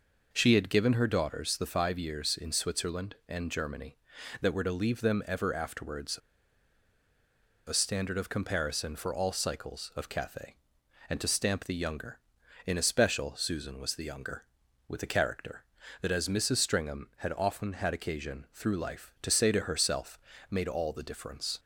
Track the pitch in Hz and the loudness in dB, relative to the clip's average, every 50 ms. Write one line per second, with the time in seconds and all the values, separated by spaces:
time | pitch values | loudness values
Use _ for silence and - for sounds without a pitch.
0 | _ _ _ _ _ _ _ - - 123 117 107 95 - - 135 104 127 123 117 | _ _ _ _ _ _ _ 6 8 8 8 8 6 6 4 4 6 6 4 4
1 | 120 113 - 90 78 76 - 76 80 - - - 90 - - 92 87 87 90 90 | 4 4 4 2 2 0 -2 -6 -4 -4 -2 -2 -2 -2 0 0 2 2 0 -2
2 | 85 78 76 73 76 - - - - 82 - - - 87 82 - - 87 82 90 | -4 -4 -4 -4 -2 -2 -2 -2 -4 -2 -2 0 0 0 -2 -2 -2 -2 -4 -4
3 | 92 98 - _ _ - 85 87 87 82 - 90 78 73 71 65 67 67 - _ | -6 -8 -10 _ _ -8 -6 -4 -4 -2 -2 -2 -2 -4 -4 -8 -10 -12 -14 _
4 | _ _ - - - - - - - 98 78 95 90 92 90 90 104 117 120 - | _ _ -18 -14 -12 -12 -8 0 0 2 2 2 0 0 0 2 2 0 0 2
5 | 110 110 107 104 - - 92 92 104 92 - 82 82 - - - 73 73 73 73 | 2 2 2 2 0 -2 -2 0 0 0 0 -2 -4 -4 -6 -10 -8 -8 -8 -8
6 | 69 - - - _ _ _ _ _ _ _ _ _ _ _ _ _ _ _ _ | -6 -6 -8 -8 _ _ _ _ _ _ _ _ _ _ _ _ _ _ _ _
7 | _ _ _ _ _ _ _ _ _ _ _ _ _ - 80 - - - 104 98 | _ _ _ _ _ _ _ _ _ _ _ _ _ 0 2 2 2 2 2 0
8 | 95 92 92 95 92 - - 104 95 - 101 87 78 73 76 - - 80 78 - | 0 0 0 -2 -2 0 -2 -2 0 2 2 2 2 2 0 -2 -4 -4 -6 -4
9 | - 92 - - 95 95 - - - 90 71 - - - - - - - - - | -4 -4 0 2 0 0 0 0 0 -2 -2 -4 -8 -10 -10 -10 -12 -8 -8 -8
10 | - - - - 67 - - - - - _ _ _ _ _ _ _ _ _ - | -8 -4 -4 -4 -4 -4 -8 -12 -12 -12 _ _ _ _ _ _ _ _ _ -20
11 | - - 90 - - - - - - 104 98 95 - - 95 85 85 80 80 73 | -6 -6 -4 0 0 0 2 2 2 2 2 0 -2 -4 -4 -2 -2 -2 -2 -4
12 | - 120 - _ _ _ _ _ _ - - - - - 92 87 82 - - - | -8 -10 -12 _ _ _ _ _ _ -20 -20 -8 -2 0 0 4 4 4 6 6
13 | 117 98 - - 69 71 - - - - 87 76 67 69 65 65 69 69 - - | 6 6 4 -2 -4 -4 -4 -4 -2 -2 -2 -4 -4 -8 -10 -6 -4 -4 -4 -4
14 | 78 76 71 69 67 - - - - _ _ _ _ _ _ _ _ - - - | -6 -8 -8 -8 -8 -8 -8 -10 -12 _ _ _ _ _ _ _ _ -10 -6 -6
15 | - - - 98 76 60 - - - - - - _ _ _ _ - - - - | -4 2 4 4 4 4 0 -8 -10 -12 -12 -12 _ _ _ _ -18 -18 -10 -4
16 | - 92 90 87 85 90 95 107 - - 135 - - - - 90 78 73 71 69 | -2 0 0 2 2 2 2 2 2 2 2 2 4 4 2 2 2 0 -6 -8
17 | - _ _ - - 85 76 - 95 101 - - 104 101 92 87 98 87 82 82 | -10 _ _ -6 -4 -4 -2 2 0 0 0 0 -4 -4 -2 0 0 0 0 0
18 | - 90 80 73 71 76 67 69 69 _ _ - - 110 101 87 80 - - - | -2 -4 -4 -4 -4 -6 -8 -8 -12 _ _ -2 0 0 2 2 -2 -4 -6 -10
19 | - - _ _ - 95 - - 117 110 101 98 - - 80 - - - 76 67 | -14 -20 _ _ 0 2 4 6 6 6 6 4 2 0 2 2 2 2 2 0
20 | - - - - _ - - - - - 98 95 90 - - 85 82 78 71 76 | -2 -8 -18 -20 _ -20 -20 -20 -10 -4 -2 -2 0 0 0 0 -2 -2 -2 -4
21 | 73 - 73 - - - 69 69 - - - - _ | -8 -8 -10 -8 -10 -10 -8 -6 -6 -6 -6 -6 _